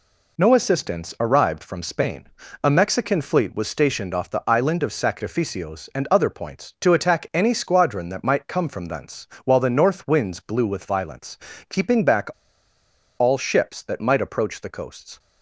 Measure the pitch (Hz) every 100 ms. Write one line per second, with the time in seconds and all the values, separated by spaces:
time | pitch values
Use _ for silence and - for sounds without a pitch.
0 | _ _ _ - 196 254 - 175 - 85
1 | 87 - 117 135 101 82 - 90 - -
2 | 135 73 - _ - - 143 147 202 -
3 | - 185 - 151 101 - 107 - 147 -
4 | 95 90 - - - 117 135 175 131 -
5 | 120 - 104 - 156 95 80 80 - -
6 | 139 190 135 - 80 - - _ 180 170
7 | 180 170 - 165 220 233 - 180 165 104
8 | 87 95 127 143 - 180 170 95 87 78
9 | - - - - - 131 123 127 185 185
10 | - 151 101 87 - 113 113 98 - 98
11 | 85 64 - - - - - - 185 240
12 | 143 107 - - _ _ _ _ _ _
13 | _ _ 123 131 - 170 - - - 98
14 | 113 135 104 - 107 - 98 - 73 -
15 | - - _ _